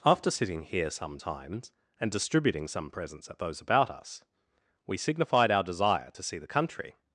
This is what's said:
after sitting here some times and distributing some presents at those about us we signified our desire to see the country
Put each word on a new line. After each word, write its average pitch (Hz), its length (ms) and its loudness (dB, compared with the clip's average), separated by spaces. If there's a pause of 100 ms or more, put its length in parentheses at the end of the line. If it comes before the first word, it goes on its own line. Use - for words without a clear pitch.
after - 280 6
sitting 87 320 -2
here 80 260 0
some 71 300 -8
times 76 540 -8 (280)
and 113 100 -2
distributing 101 580 0
some 78 220 -6
presents 78 400 -10
at - 120 -10
those 82 200 -6
about 123 300 2
us - 340 -16 (640)
we 95 100 -4
signified 123 540 2
our 98 140 4
desire 87 480 2
to - 100 -16
see - 160 -8
the 73 80 -10
country - 500 -2 (200)